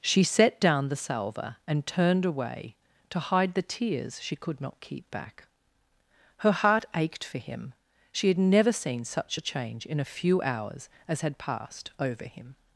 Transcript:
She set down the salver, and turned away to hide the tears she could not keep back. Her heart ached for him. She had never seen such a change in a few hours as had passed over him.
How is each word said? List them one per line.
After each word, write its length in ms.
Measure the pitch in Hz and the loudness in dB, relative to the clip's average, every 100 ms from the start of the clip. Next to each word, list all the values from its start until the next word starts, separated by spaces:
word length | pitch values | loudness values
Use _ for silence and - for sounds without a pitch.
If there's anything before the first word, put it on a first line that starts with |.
She 200 | - 190 | 2 4
set 360 | 185 - 226 - | 4 6 4 6
down 300 | 185 143 139 | 2 4 0
the 60 | |
salver, 640 | 143 - 120 101 - - 120 - | -4 -4 -4 -4 -6 -10 -12 -2
and 180 | 151 | -2
turned 400 | - - 175 185 | 0 2 4 4
away 500 | 185 139 120 123 - _ _ _ _ | 0 -2 -6 -8 -12 _ _ _ _
to 80 | 180 | -8
hide 340 | - 185 185 | 2 2 2
the 80 | 185 | 0
tears 580 | - - 233 147 117 - | -4 -4 -2 -2 -6 -10
she 160 | - | -10
could 240 | 147 - 139 | -8 -6 -6
not 220 | 135 _ | -8 _
keep 280 | - 135 - | -12 -12 -10
back. 340 | 110 - - _ _ _ _ _ _ _ _ _ _ | -12 -12 -18 _ _ _ _ _ _ _ _ _ _
Her 140 | 214 | 2
heart 340 | 185 208 220 - | 4 4 4 0
ached 280 | 170 160 - | -2 -2 -4
for 140 | - 131 | -10 -8
him. 380 | - 120 127 - _ _ _ | -8 -10 -12 -16 _ _ _
She 160 | - 196 | 0 2
had 120 | 180 | 4
never 320 | 185 202 220 | 6 6 6
seen 340 | 214 147 123 | 2 -4 -6
such 320 | 117 - - | -4 -6 -4
a 60 | - | -8
change 440 | - 143 113 117 | -6 -6 -6 -8
in 140 | - 147 | -4 -4
a 60 | |
few 360 | 135 - 175 185 | -4 -2 2 2
hours 480 | 135 117 104 135 - _ - | 2 -4 -6 -10 -16 _ -6
as 140 | 156 | -2
had 160 | 156 143 | -2 -4
passed 540 | - 120 110 - - - | -6 -6 -6 -16 -18 -4
over 260 | 135 117 | -4 -4
him. 320 | - - 123 135 _ | -12 -14 -18 -20 _